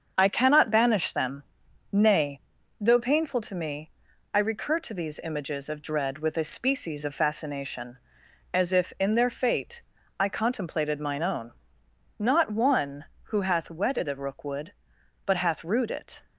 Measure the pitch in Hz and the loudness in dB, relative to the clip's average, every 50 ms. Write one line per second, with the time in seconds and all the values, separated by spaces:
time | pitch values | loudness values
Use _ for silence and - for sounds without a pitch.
0 | _ _ _ - 190 196 - - 247 262 285 302 - - 208 220 233 240 226 185 | _ _ _ 2 2 4 4 2 4 6 6 6 4 4 4 2 4 4 2 2
1 | - - - 151 131 127 135 143 - _ _ _ _ - - - _ _ - 202 | 0 -2 -2 -2 -2 -2 -4 -8 -12 _ _ _ _ -20 -20 -20 _ _ 2 4
2 | 214 220 202 170 147 143 143 - _ _ _ _ _ _ _ _ 208 220 240 247 | 4 6 4 4 2 -2 -4 -14 _ _ _ _ _ _ _ _ 4 4 4 4
3 | 233 240 294 311 320 - - 240 208 - - 175 165 151 143 147 156 - _ _ | 4 2 0 0 0 0 -4 -4 -4 -2 -4 -4 -4 -4 -6 -8 -10 -14 _ _
4 | _ _ _ _ _ _ - 202 202 214 220 - - - 311 330 - - 214 180 | _ _ _ _ _ _ -2 0 0 0 -2 -4 -2 -2 -2 -2 -2 -6 -4 -4
5 | 165 156 147 - - 165 156 147 143 - 147 143 139 - 151 151 - - 156 151 | -4 -4 -4 -4 -4 -4 -4 -4 -4 -4 -6 -4 -4 -6 -6 -6 -6 -2 -2 0
6 | 139 135 135 147 151 156 - 170 156 - - - - 262 277 - - 175 151 147 | 0 -2 -4 -2 -2 -2 0 0 2 2 0 2 0 0 0 0 -2 -2 -2 -4
7 | 156 147 143 - 160 151 151 - - 147 143 139 139 - - 127 120 123 123 _ | -4 -6 0 0 0 0 0 -2 -4 -4 -6 -6 -6 -6 -8 -8 -10 -12 -14 _
8 | _ _ _ _ _ - _ _ _ _ - 185 185 175 185 185 175 - - - | _ _ _ _ _ -20 _ _ _ _ 0 2 2 4 4 2 2 2 -2 -2
9 | 190 202 220 233 247 247 - - - 240 185 139 - - - - _ _ _ _ | 0 2 4 2 2 2 0 0 0 2 2 0 -2 -8 -14 -16 _ _ _ _
10 | _ _ _ - 190 202 - - 214 240 254 - 185 160 - 165 151 147 151 143 | _ _ _ -2 -2 -2 0 0 0 0 0 0 -6 -4 -2 -2 0 0 0 -2
11 | 151 147 143 143 160 190 170 127 113 120 - - _ _ _ _ _ _ _ _ | -2 -2 -2 0 0 0 0 -2 -6 -8 -14 -20 _ _ _ _ _ _ _ _
12 | _ _ _ _ 202 233 277 330 - - 208 214 233 277 269 175 143 143 139 143 | _ _ _ _ 0 2 2 2 2 0 0 2 2 4 4 2 0 -2 -6 -12
13 | 147 - - - - - - 208 185 185 180 165 - - 170 156 190 247 277 233 | -14 -16 -20 -20 -10 -2 -2 0 0 2 0 0 -2 -4 -4 -2 -2 0 0 -2
14 | 175 151 139 131 139 139 135 - - 143 139 143 156 - _ _ _ _ _ _ | -2 -4 -4 -4 -6 -6 -8 -6 -6 -6 -4 -4 -6 -10 _ _ _ _ _ _
15 | _ _ _ _ _ - 190 180 185 175 160 - - 165 202 254 247 - - - | _ _ _ _ _ -2 0 2 2 0 -2 -2 -2 -2 0 0 0 -2 -4 -8
16 | - - - - - _ _ | -6 -10 -12 -12 -14 _ _